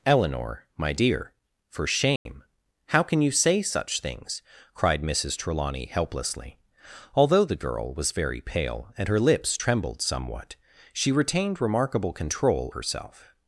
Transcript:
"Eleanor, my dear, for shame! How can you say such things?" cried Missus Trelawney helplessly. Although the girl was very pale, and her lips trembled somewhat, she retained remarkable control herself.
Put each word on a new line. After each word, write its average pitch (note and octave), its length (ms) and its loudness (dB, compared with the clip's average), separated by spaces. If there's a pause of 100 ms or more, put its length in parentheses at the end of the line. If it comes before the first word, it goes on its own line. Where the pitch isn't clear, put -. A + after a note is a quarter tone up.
"Eleanor, C#2 600 2 (120)
my D2+ 160 0
dear, A2 400 2 (360)
for - 160 -4
shame! - 580 -2 (440)
How D#3 160 4
can D#3+ 180 2
you C#3+ 80 4
say F3 320 2
such - 380 -4
things?" - 420 -8 (320)
cried D#2 300 2
Missus D2+ 320 -2
Trelawney C#2+ 500 -4
helplessly. - 720 -4 (560)
Although D#3+ 320 6
the A#2 100 0
girl A#1+ 380 -4
was D2+ 180 -2
very C2 300 -2
pale, A#1+ 560 -4
and G2+ 100 -2
her G#2+ 120 2
lips B2 380 2
trembled G2 460 -2
somewhat, - 540 -6 (380)
she - 180 0
retained E3+ 500 0
remarkable A2 520 0
control D2+ 580 0
herself. - 640 -10 (140)